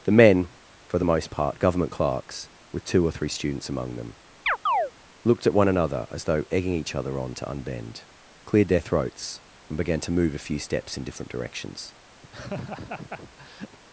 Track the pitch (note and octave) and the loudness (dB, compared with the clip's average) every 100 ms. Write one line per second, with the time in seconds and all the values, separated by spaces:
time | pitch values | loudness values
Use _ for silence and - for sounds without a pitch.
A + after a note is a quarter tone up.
0 | - G#2+ A2+ F#2 F2+ - - - - F2+ | 8 10 10 8 2 -10 -20 -20 -4 0
1 | F2 E2 - - D2 - F#2 F2 D#2+ - | 2 2 0 -2 -2 2 2 2 -2 0
2 | D2 B1+ - - - - - E2 - F#2+ | 0 0 -6 -16 -16 -20 -10 -10 0 2
3 | E2 - D2+ - D2 C#2 - C2+ B1 A#1+ | 2 -2 -6 -4 -4 -4 -6 -6 -6 -8
4 | A#1 - - - - - - A5 D5 - | -12 -16 -20 -10 -6 -4 0 0 -2 -8
5 | - - A2+ A#2 - F#2 G2 F#2 D#2+ C2+ | -20 -2 2 2 4 4 4 4 0 -2
6 | A1 D#2+ - D#2 - F2+ F#2 F2 D2 D2 | -6 -8 -2 -2 0 -2 -2 -4 -4 -6
7 | C2 C2+ B1+ A#1+ - C#2 B1+ B1 A1+ A1 | -6 -6 -6 -8 -8 -8 -8 -10 -12 -16
8 | - - - - - G#2+ F#2 F2+ - E2 | -20 -20 -20 -20 2 2 6 2 2 0
9 | B1 - - - - - - D#2 F2 D#2+ | 0 -6 -12 -14 -18 -20 -10 -4 -2 -2
10 | - F2 E2+ C#2+ - D2 - D2 - - | 0 2 2 0 -6 -6 -4 -6 -6 -10
11 | C2 - - B1 A#1 - G1+ G1+ - - | -10 -10 -10 -8 -8 -10 -12 -14 -16 -20
12 | - - - - - D4+ - - - G#3 | -20 -20 -20 -16 -12 -10 -10 -12 -12 -14
13 | - F#3+ - - - - D4 - - | -12 -14 -16 -20 -20 -18 -18 -18 -20